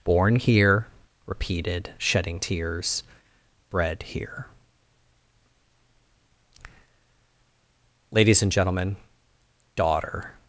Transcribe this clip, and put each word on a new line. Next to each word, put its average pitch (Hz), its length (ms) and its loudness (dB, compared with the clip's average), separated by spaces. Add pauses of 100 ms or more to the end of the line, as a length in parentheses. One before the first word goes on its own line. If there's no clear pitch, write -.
'Born 92 340 2
here,' 107 500 4 (400)
repeated, 87 720 -4
shedding 85 420 -2
tears. 85 640 -6 (680)
'Bred 82 320 -2
here. - 440 -10 (3750)
Ladies 110 320 6
and 98 80 2
gentlemen, 92 460 -2 (760)
daughter. 82 600 -2 (140)